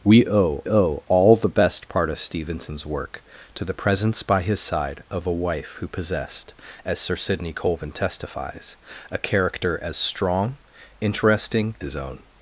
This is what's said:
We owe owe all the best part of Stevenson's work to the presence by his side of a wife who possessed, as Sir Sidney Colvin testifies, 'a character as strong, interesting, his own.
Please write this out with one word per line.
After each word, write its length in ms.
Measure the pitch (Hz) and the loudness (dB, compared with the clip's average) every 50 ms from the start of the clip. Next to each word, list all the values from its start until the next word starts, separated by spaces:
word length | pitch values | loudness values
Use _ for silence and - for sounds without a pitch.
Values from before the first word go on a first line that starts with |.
| - | 8
We 220 | 101 110 117 120 | 8 8 8 8
owe 400 | - 101 104 92 80 71 69 - | 6 4 2 2 2 0 -4 -2
owe 380 | - 104 107 95 82 73 - - | 2 2 4 4 2 0 -4 -2
all 280 | - 92 92 92 107 113 | 2 4 6 8 8 8
the 140 | 110 - 92 | 8 6 0
best 400 | - - 95 90 - - - - | 4 4 4 4 2 -4 -10 -2
part 200 | - 92 85 76 | 0 0 0 0
of 100 | 71 - | -2 -4
Stevenson's 680 | - - - 82 78 78 82 80 - - 76 71 - | -6 -6 -4 -4 -6 -6 -6 -8 -6 -8 -10 -10 -6
work 400 | 76 76 69 64 - - - _ - - - - - - | -6 -6 -6 -6 -10 -14 -20 _ -20 -20 -20 -20 -16 -10
to 100 | - 90 | -8 -6
the 80 | 85 - | -6 -6
presence 500 | - - 101 98 92 104 110 110 - - | -2 2 2 2 4 2 0 0 -2 0
by 180 | - 98 95 | 2 2 2
his 200 | 85 101 104 - | 2 0 -2 0
side 420 | - - 90 80 71 71 71 - - _ | 0 -2 -2 -2 -2 -4 -6 -10 -12 _
of 160 | - 92 87 | -8 -4 -2
a 60 | 92 87 | -2 -2
wife 420 | 87 87 87 82 73 69 - - - | -2 -2 -2 -2 -4 -6 -10 -10 -10
who 80 | - | -10
possessed, 680 | 80 - - 87 - 90 76 65 - - - - - - - - - - - - | -8 -6 -6 -4 -4 -4 -4 -4 -6 -8 -10 -10 -12 -16 -20 -20 -20 -20 -12 -6
as 140 | 90 87 - | -4 -2 -2
Sir 180 | - - 90 | 0 0 0
Sidney 340 | - - - 98 82 87 82 | -2 0 -2 -2 -2 -2 -8
Colvin 400 | 78 - - 92 85 78 76 73 | -6 -2 -2 -2 -2 -2 -6 -10
testifies, 880 | - - 98 92 - - - - - - 69 - - - - - - _ _ - - - - - | -4 -4 -4 -4 -4 -6 -8 -10 -8 -8 -8 -8 -10 -10 -12 -12 -12 _ _ -20 -20 -18 -14 -8
'a 60 | 87 | -8
character 600 | - - - - 98 92 90 - - - 90 82 76 - | -6 -2 0 2 2 2 0 -2 -2 -2 -2 -2 -2 -4
as 140 | - 78 | -4 -4
strong, 600 | - - - - - 98 90 90 92 101 120 135 - _ _ _ - - - - - | -2 -2 -2 -2 -2 0 0 2 0 0 -2 -4 -10 _ _ _ -20 -20 -20 -10 -4
interesting, 760 | 107 104 104 - - 110 107 104 - - - 113 107 113 110 - | -4 -2 -2 2 4 4 4 4 0 0 0 0 0 -2 -6 -8
his 160 | - - 67 | -10 -8 -6
own. 280 | 73 69 65 65 - - _ _ _ | -6 -8 -8 -10 -14 -16 _ _ _